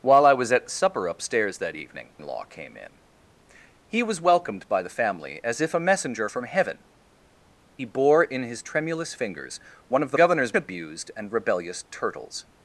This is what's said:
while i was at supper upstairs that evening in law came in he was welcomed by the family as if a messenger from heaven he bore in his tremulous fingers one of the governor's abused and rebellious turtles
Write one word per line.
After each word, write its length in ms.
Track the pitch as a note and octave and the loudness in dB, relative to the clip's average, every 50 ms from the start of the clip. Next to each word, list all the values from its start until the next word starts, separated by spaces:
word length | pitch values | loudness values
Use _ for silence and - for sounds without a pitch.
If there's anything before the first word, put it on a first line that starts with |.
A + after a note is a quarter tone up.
while 240 | - B2+ C3+ C#3 D3 | 6 8 8 8 10
i 80 | C#3+ C#3 | 8 6
was 180 | B2 B2+ A2+ | 6 4 2
at 200 | B2 A#2+ - - | 2 2 2 -2
supper 360 | - - F#3 F#3+ F#3 A2+ F#2 | -2 0 0 0 0 -2 -4
upstairs 520 | E2+ E2 - - - - A#2 G#2+ G2 F#2 - | -4 -4 -6 -8 -2 0 0 0 0 -2 -6
that 160 | F#2+ E2 D#2 | -8 -8 -6
evening 380 | D#2 C#2 B1 - C2+ A#1+ B1 _ | -10 -14 -14 -14 -18 -18 -18 _
in 80 | - D2+ | -18 -12
law 220 | C#2+ B1+ G#1+ - | -10 -10 -10 -10
came 320 | _ - D#2+ D2+ B1+ A1+ | _ -16 -18 -18 -16 -16
in 240 | G#1 G1+ - _ _ _ _ _ _ _ _ _ _ _ _ - - - - _ _ _ | -18 -20 -20 _ _ _ _ _ _ _ _ _ _ _ _ -20 -20 -20 -20 _ _ _
he 160 | _ - A3+ | _ -2 -2
was 200 | A#3+ G#3+ A3 D#3+ | 0 0 -4 2
welcomed 440 | E3 F3 F3 F3 E3+ - G2+ F#2 - _ | 4 4 4 4 2 -4 -10 -10 -4 _
by 120 | G#2 F#2+ | 0 0
the 80 | F#2 F2 | 0 -2
family 520 | - - A#2 G#2 F#2+ E2 C#2+ C#2 D2 - - | -2 0 0 0 0 -4 -10 -14 -14 -6 -4
as 160 | A#2 A#2 - | -4 -2 -2
if 140 | D#3 D#3+ - | -2 -2 -2
a 60 | E3+ | -2
messenger 500 | E3+ F#3 G3 F#3 - C#3+ A#2 A2 G#2+ | 2 2 2 2 0 -6 -4 -4 -4
from 180 | G#2 - B2 B2 | -4 -4 -6 -8
heaven 380 | A#2 D3 F#3+ F3 G2+ - - _ _ _ _ _ _ _ _ _ _ _ _ _ _ _ _ _ _ _ | -2 -2 0 0 0 -4 -12 _ _ _ _ _ _ _ _ _ _ _ _ _ _ _ _ _ _ _
he 80 | - C3 | -12 -12
bore 400 | A2 - C3 C3+ C#3+ D3+ E3 E3+ | -6 -2 2 4 6 6 6 4
in 200 | - C3 B2+ B2+ | 2 -2 -8 -6
his 180 | A#2 A#2+ A2 | -8 -10 -12
tremulous 540 | - - - D#3 D#3 D#3+ E3 D#3+ E3 - - | -12 -4 -4 -4 -2 -2 -6 -6 -8 -10 -6
fingers 440 | - B2 G#2 F2 C#2+ C2 B1+ - - - - - - _ | -6 -6 -6 -6 -10 -12 -14 -16 -16 -18 -20 -20 -20 _
one 160 | _ B2 C#3 D3+ | _ 0 0 2
of 80 | C3+ | 2
the 80 | D3 | 6
governor's 360 | C#3+ - F3 F3 D#3 B2+ A2+ - | 6 6 6 6 2 2 0 0
abused 560 | F#3+ D3 - F#2 F2 D#2+ D2+ D#2+ E2+ - - - | -2 -2 -2 -10 -10 -10 -10 -12 -14 -14 -14 -12
and 160 | A2 G#2 G2 | -12 -10 -4
rebellious 520 | G#2+ A2+ F#2+ A#2 G2+ F2+ E2+ E2+ F2+ - - _ | -4 -2 0 2 0 0 -2 -6 -12 -12 -14 _
turtles 560 | - - - G#2+ - - - - - - - _ _ _ | -10 -6 -6 -6 -6 -8 -14 -14 -16 -16 -18 _ _ _